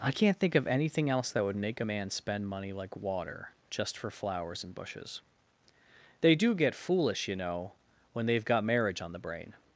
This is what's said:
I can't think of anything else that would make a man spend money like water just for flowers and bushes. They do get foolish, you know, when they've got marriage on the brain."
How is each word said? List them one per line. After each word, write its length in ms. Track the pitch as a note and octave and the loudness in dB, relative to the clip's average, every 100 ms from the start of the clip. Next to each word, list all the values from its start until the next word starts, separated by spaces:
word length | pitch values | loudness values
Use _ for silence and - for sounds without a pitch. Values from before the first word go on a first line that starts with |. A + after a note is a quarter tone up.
I 80 | - | 0
can't 280 | - G#3+ F#3+ | 4 4 4
think 160 | F#3+ | 2
of 100 | D#3+ | 2
anything 440 | - C3 D#3 - D3 | 2 2 2 0 2
else 220 | C3 B2 | 0 0
that 140 | A#2 | 0
would 100 | G2+ | 0
make 240 | G2+ G#2 A2+ | 0 -4 -2
a 60 | |
man 280 | A2 G#2 G2 | -2 -2 -4
spend 360 | - - G#2 G2+ | -6 -4 -4 -4
money 240 | G2 G2 | -6 -6
like 240 | G2 F#2+ | -8 -8
water 540 | - G2 F#2 D#2 - - _ _ | -6 -4 -4 -4 -10 -14 _ _
just 260 | - G#2+ - | -4 -4 -4
for 140 | G#2+ | -10
flowers 520 | - G2+ F2+ E2+ F2 | -6 -4 -4 -6 -8
and 120 | F2+ | -10
bushes. 460 | F2+ F#2+ - - - _ _ _ _ _ _ _ - - _ | -12 -12 -12 -12 -14 _ _ _ _ _ _ _ -20 -20 _
They 140 | E3 | 6
do 180 | D#3+ A3+ | 8 6
get 220 | G3+ C#3 | 4 2
foolish, 520 | - - F#3 C#3 F#2 - | 0 0 2 2 0 -4
you 80 | |
know, 380 | F#2+ F2+ F2 F#2 - _ _ _ | -2 -2 -4 -6 -14 _ _ _
when 140 | A#2 A#2 | -2 2
they've 180 | A#2 | 2
got 180 | A2+ A#2 | 4 2
marriage 380 | G#2+ A#2+ G#2+ F2+ | 4 2 2 -2
on 100 | E2+ | -8
the 80 | F2+ | -8
brain." 340 | F2 E2+ E2+ - _ | -8 -8 -10 -18 _